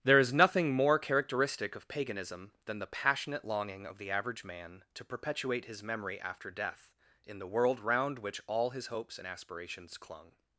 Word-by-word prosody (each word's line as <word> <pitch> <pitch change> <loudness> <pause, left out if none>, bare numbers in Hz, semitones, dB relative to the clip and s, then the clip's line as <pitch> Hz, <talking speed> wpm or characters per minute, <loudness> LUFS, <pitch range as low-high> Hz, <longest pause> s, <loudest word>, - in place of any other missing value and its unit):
There 135 +1 +10
is 135 -2 +6
nothing 180 -2 +7
more 140 +4 +6
characteristic 135 -1 +1
of - - -14
paganism 95 -8 -6
than 105 -1 -6
the - - -6
passionate 140 +1 +1
longing 105 -2 -4
of 95 - -13
the 100 -1 -9
average 115 +4 -2
man 90 0 -13
to - - -11
perpetuate 130 -5 -3
his 110 -3 -11
memory 110 -3 -5
after - - -8
death - - -7 0.3
in 105 -1 -14
the 95 - -9
world 120 +6 +2
round 125 +6 +2
which 100 -3 -7
all 115 +3 +1
his 130 -1 -7
hopes 115 0 -7
and - - -10
aspirations 85 0 -10
clung. - - -16
115 Hz, 180 wpm, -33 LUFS, 100-135 Hz, 0.3 s, There